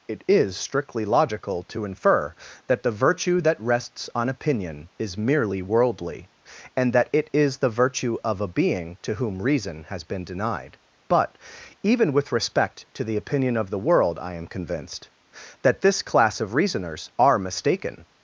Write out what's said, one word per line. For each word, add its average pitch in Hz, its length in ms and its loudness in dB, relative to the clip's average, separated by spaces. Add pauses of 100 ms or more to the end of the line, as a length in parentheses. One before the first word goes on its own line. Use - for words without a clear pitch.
It 107 200 -8
is 151 300 4
strictly - 480 -4
logical 107 560 0
to - 240 -6
infer, 98 480 0 (320)
that 127 160 0
the 123 80 0
virtue 175 520 2
that 156 200 2
rests 120 540 -2
on 117 140 0
opinion 92 580 -4 (100)
is 101 200 -4
merely 107 440 0
worldly, 95 680 0 (440)
and 127 200 2
that 123 180 4
it 151 220 2
is 147 240 2
the 135 100 2
virtue 120 560 0
of 104 160 -2
a 101 80 -2
being 90 540 -2
to 107 140 -4
whom 98 260 -4
reason 101 480 -2
has 101 140 -8
been 95 200 -8
denied. 90 540 -6 (320)
But, 160 280 2 (460)
even 214 300 2
with 139 180 0
respect - 600 -2
to 127 100 -6
the 107 140 -2
opinion 131 400 0
of 98 120 -2
the 98 140 -4
world, 120 340 2
I 87 180 -8
am 85 120 -10
convinced, 82 640 -8 (540)
that 123 180 4
this 196 200 2
class 113 380 2
of 104 140 -4
reasoners 107 640 -2
are 127 200 6
mistaken. 98 680 -4 (180)